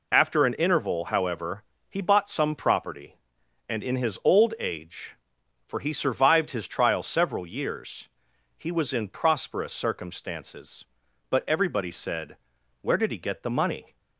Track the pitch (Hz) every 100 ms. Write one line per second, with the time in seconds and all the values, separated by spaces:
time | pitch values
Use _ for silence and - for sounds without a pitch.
0 | _ 127 151 156 131 123 175 170 104 87
1 | 85 107 92 85 85 98 _ _ _ 196
2 | 180 202 - - 151 151 127 98 90 71
3 | 71 _ _ _ _ _ - 110 107 127
4 | 123 101 151 190 226 - 101 80 80 -
5 | - - _ _ _ _ _ 110 143 151
6 | 139 107 135 165 151 120 - - 120 98
7 | - - 170 110 87 117 131 73 - -
8 | - _ _ _ _ _ 160 170 143 123
9 | 104 - 165 151 - 101 78 - 117 -
10 | 90 - - 82 - 76 73 - - _
11 | _ _ _ 131 - 160 190 110 90 -
12 | - 82 78 - _ _ _ _ 110 185
13 | 208 104 101 95 120 123 175 82 - _
14 | _